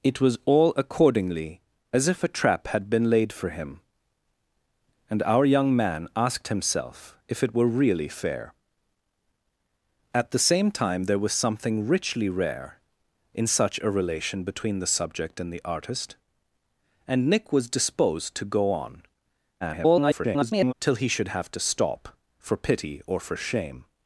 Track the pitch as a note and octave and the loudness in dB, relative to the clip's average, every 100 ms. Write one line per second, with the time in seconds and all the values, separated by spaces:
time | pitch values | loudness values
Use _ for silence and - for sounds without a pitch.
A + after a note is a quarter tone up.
0 | C3+ B2+ C3 A#2 - D3 E3 - C3+ - | 0 2 2 2 4 6 6 2 -4 4
1 | D#3 A#2 F#2 E2 D#2+ E2+ _ _ _ B2+ | 6 6 0 -4 -6 -12 _ _ _ 0
2 | D3 F3+ E3+ - A#2+ F2+ - G#2+ G2+ A2+ | 0 0 -2 2 2 2 -2 -4 0 0
3 | A#2 A2+ A2 - F2+ D#2+ D2 C#2 _ _ | 4 4 2 -2 -6 -6 -10 -12 _ _
4 | _ _ _ _ _ _ _ _ _ _ | _ _ _ _ _ _ _ _ _ _
5 | _ G#2+ - A#2 C#3 C#3 C#3 B2+ G#2 D#2 | _ -2 2 4 6 4 4 2 2 -2
6 | F2 - B2 - - G2+ - D#2+ B1 - | -6 -2 -2 -2 -4 -4 -2 -2 -4 -14
7 | - - - A#2 A#2+ A#2 A#2+ A#2 C#3 F2 | -20 -20 -8 -2 0 2 2 4 2 2
8 | D2 - F2 B1 A1+ _ _ _ _ _ | -2 -4 -4 -4 -8 _ _ _ _ _
9 | _ _ _ _ _ _ _ _ _ _ | _ _ _ _ _ _ _ _ _ _
10 | _ B2 - C3 - F3 G#3 - G#2 F2+ | _ -2 0 0 2 4 2 0 -2 0
11 | F#2+ G2+ G#2 - A#2+ A2 A#2 A2 G#2 F#3 | 0 0 0 0 -2 -2 -2 -2 0 -2
12 | - A#2+ G2+ F2+ F2 B1+ C2+ - _ _ | -2 -2 -2 0 -2 -4 -12 -18 _ _
13 | _ _ _ - A2+ - G#2 - G#2+ G2 | _ _ _ -4 -2 2 0 0 -2 0
14 | F2+ D#2+ - G2 F#2 - A2+ G2 F2 - | -2 -4 -6 -6 -8 -6 -4 -4 -2 -2
15 | E2 - E2 - F2 E2+ F2 D#2+ - B2+ | -4 -6 -8 -6 -8 -8 -6 -8 -6 -8
16 | - - _ _ _ _ _ _ _ _ | -10 -16 _ _ _ _ _ _ _ _
17 | - B2+ B2+ G#3+ - C#3+ A#2+ B2+ - - | -2 0 2 0 2 0 0 -2 -2 0
18 | B2 D#2+ - - G2+ G#2+ G2+ F2 B1 C#2 | 0 0 -6 -8 -2 0 0 -2 -6 -14
19 | _ _ _ _ _ _ E2+ D#2 D#3 E3+ | _ _ _ _ _ _ -8 0 4 4
20 | C#3+ - A#2+ C#3 A#2+ G#3+ B2+ - - A#2 | 4 0 -2 0 0 2 0 0 0 0
21 | B2+ - F#2 F#2 - F2 - - E2+ - | 0 -2 -2 -4 -6 -6 -4 0 -2 -2
22 | - _ _ _ - G2+ - A#2+ D2+ D2 | -12 _ _ _ -4 -4 0 -2 -2 -10
23 | - F#2 - D#2+ - A#2 D#2 B1 - _ | -4 -6 -4 -8 -4 -4 -4 -12 -20 _